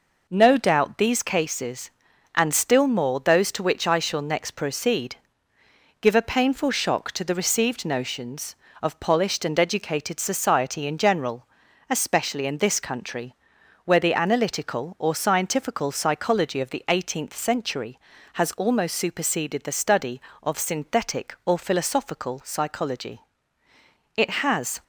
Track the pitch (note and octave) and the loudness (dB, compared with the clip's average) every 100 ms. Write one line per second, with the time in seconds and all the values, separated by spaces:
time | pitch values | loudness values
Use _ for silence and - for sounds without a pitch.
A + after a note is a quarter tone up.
0 | _ _ _ F#3 A3+ C4+ G3 D3+ C#3+ - | _ _ _ 6 6 8 4 4 2 2
1 | G#3+ A#3+ - F3+ D#3 - B2 B2+ - _ | 0 2 0 -2 -2 -4 -6 -8 -16 _
2 | _ _ _ - D#3+ - - B3+ C#4 G#3+ | _ _ _ 0 2 0 4 4 6 2
3 | C#3 C3+ E3+ E3+ G3+ - F#3 - F3 E3 | 2 2 4 4 4 -2 -2 0 2 0
4 | - D#3 D3 D#3 - - D3 - A#3+ G#3 | 0 -4 -4 -6 -6 -6 -6 -2 0 0
5 | B2 - _ _ _ _ _ _ _ _ | -4 -14 _ _ _ _ _ _ _ _
6 | G#3+ A3 - C4 B3+ C4 C#4+ - - C3 | 4 4 2 2 2 2 -2 0 0 -2
7 | - - F3 F3+ F3+ - A#3 B3 E3 C3 | -2 -6 -4 -2 0 0 0 -2 -4 -2
8 | B2+ - A#2+ C#3+ - - _ - - - | -2 -8 -10 -10 -12 -14 _ -6 -6 -4
9 | - E3 F#3+ - E3 D#3 F3 G#3 - D3+ | 2 2 2 -2 0 2 2 0 -2 -6
10 | - E3 - F#3+ - D3+ C3 - C#3+ D#3 | -4 -8 -6 -2 2 2 2 -4 -6 2
11 | G#3 F3+ B2+ A#2 _ _ _ _ _ C4 | 2 2 -2 -6 _ _ _ _ _ -2
12 | - E3+ - C#3+ C3+ D3 G#3 - - B2 | 2 0 0 -4 -4 0 0 0 -4 -8
13 | - B2 B2 _ _ _ _ _ - F3 | -8 -10 -10 _ _ _ _ _ 2 4
14 | E3+ D#3+ E3+ A#3+ G#3+ - - A#2+ D3+ - | 4 2 2 2 0 -4 -6 -6 -8 -4
15 | D#3 D#3+ G#3+ F#3 F#3 C4 - - C#3+ - | -2 0 2 2 2 -2 -4 -4 -4 0
16 | D#3+ D3+ - A3+ D#3 C3+ C3 - - F3+ | -2 0 0 0 0 -2 -4 -6 -2 -2
17 | - D#3+ C#3+ - - A#3+ - C#3+ A2+ B2+ | -2 -8 -8 -6 -2 -2 -2 -6 -8 -12
18 | _ - - - E3+ - G3 B3 E3+ - | _ -20 -12 -2 -2 0 0 2 0 -2
19 | F3 - D#3+ E3+ D3+ C#3+ - - - G3+ | -4 -4 -4 -2 -4 -6 -6 -4 2 2
20 | C3 B2+ - - - D3+ - D#3+ D3 A3+ | 2 -10 -16 -6 -4 -4 -4 -4 0 -2
21 | - C3 - - - F3 - F3+ - - | 0 -8 -8 -6 0 0 2 0 2 -2
22 | - - B2+ C3 - - D3+ - D3+ B2+ | -4 -8 -8 -8 -8 -4 -4 -4 -6 -4
23 | - A2+ _ _ _ _ _ _ _ _ | -8 -14 _ _ _ _ _ _ _ _
24 | _ - A3 - C#4+ F#3+ B2 - | _ -2 -2 0 0 -2 -2 -8